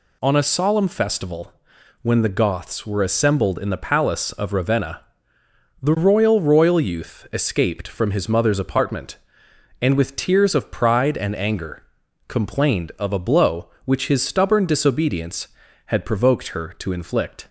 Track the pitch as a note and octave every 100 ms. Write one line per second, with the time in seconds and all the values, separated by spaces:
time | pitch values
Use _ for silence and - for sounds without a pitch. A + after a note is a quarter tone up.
0 | _ _ C3 D3 C#3+ - F#3+ G#3+ G3 -
1 | G2 - F#2 E2+ E2+ _ _ _ _ _
2 | A#2 A#2 A2 F#2+ G#2+ F2+ - - A2 G#2
3 | F#2+ - D3 D3 G2+ F2+ G2+ F#2 - D3
4 | C3 E2+ - - G2+ G2 F2+ A2+ D#2+ D#2
5 | _ _ _ _ _ _ _ _ C3+ D#3+
6 | F#3 G#3 A3 A3 D3+ D3+ E3 F3 A2+ E2+
7 | - - - G#2 - - G#2+ E2 - -
8 | A2 G2+ F2+ A2+ A#2 G2 F#2 - A2+ F2+
9 | C2+ - _ _ _ _ _ _ C3 C3+
10 | C3+ - - F#3+ G3+ C#3 - - A#2 A#2+
11 | C#3 D3 G2+ G#2 G#2 G#2 D#2+ - _ _
12 | _ _ _ A#2+ G2+ - D3 G2 E2 -
13 | G2+ G2 F#2 D#3 B2 E2+ - _ - C3+
14 | - C#3 - - F#3+ G#3+ F3+ D3+ D3 B2+
15 | D#3+ F2+ E2 - - _ _ _ - A2
16 | - G2+ B2 B2+ - E2+ E2 - F#2+ F2
17 | E2+ A#2+ E2 - -